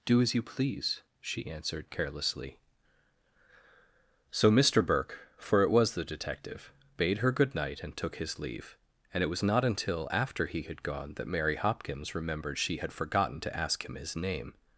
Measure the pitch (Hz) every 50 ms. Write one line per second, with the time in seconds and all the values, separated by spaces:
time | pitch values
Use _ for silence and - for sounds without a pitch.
0 | _ - 120 123 123 117 - 120 113 - - - 135 143 101 - - - - -
1 | _ _ _ _ - - - - - - 80 78 - - 78 78 76 _ - -
2 | 82 71 71 73 71 - - - - 67 - _ _ _ _ _ _ _ _ _
3 | _ _ _ _ _ _ _ _ _ _ - - _ - - - _ _ _ _
4 | _ _ _ _ _ _ - - - 110 107 123 139 - - 113 92 78 80 69
5 | 67 - - - - _ _ - - - - 101 98 80 101 117 117 - - 90
6 | 78 - 78 73 - 76 71 - - - - - - - _ _ _ _ _ -
7 | 85 87 101 104 120 127 123 - 139 131 - 82 73 69 71 - - 78 - -
8 | - 80 - - 80 78 - - 76 65 58 - - - - _ _ _ _ _
9 | _ _ - 90 90 78 85 - 101 98 107 123 127 123 101 - - - 87 82
10 | 78 - - 101 131 - - - 82 78 - 82 76 - - - - - 71 71
11 | 71 73 76 - - - 90 82 78 78 76 - - 104 110 - - - 69 67
12 | 76 - - 85 82 80 78 78 76 76 76 - - - 87 76 - - - -
13 | - 80 - 101 95 65 - 80 - - - 82 82 78 - - - - - 73
14 | 76 - - 82 87 95 92 67 - - - _ _ _ _